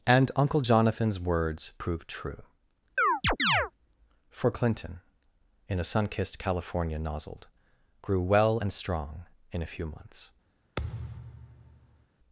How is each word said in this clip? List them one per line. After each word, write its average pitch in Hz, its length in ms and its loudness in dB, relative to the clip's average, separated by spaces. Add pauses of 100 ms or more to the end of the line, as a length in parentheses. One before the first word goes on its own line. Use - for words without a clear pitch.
And 131 300 6
Uncle 147 260 4
Jonathan's 113 600 4
words 82 580 0
proved 82 300 -4
true; - 340 -10 (1900)
for - 220 0
Clinton, 104 500 -2 (680)
in 92 100 -2
a 85 60 -2
sun 107 220 2
kissed - 320 -4
California 85 600 -2
nozzled, 78 460 -8 (580)
grew 95 180 2
well 107 380 6
and 104 160 -2
strong 80 540 -4 (260)
in 87 100 -2
a 80 100 -6
few 85 140 -8
months. - 460 -12 (2000)